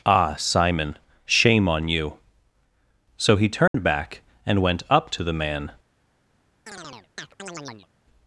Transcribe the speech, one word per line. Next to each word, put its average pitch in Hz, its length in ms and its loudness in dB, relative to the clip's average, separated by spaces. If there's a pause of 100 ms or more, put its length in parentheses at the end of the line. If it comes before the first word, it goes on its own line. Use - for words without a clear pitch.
Ah, 92 300 4
Simon, 85 600 0 (300)
shame 110 420 4
on 80 180 -2
you!" 80 300 -4 (1000)
So - 180 4
he 104 120 2
turned 135 360 0
back 76 400 -4 (240)
and 104 120 2
went 90 300 0
up 151 220 0
to - 120 -8
the 85 80 -4
man. 76 420 -6 (2500)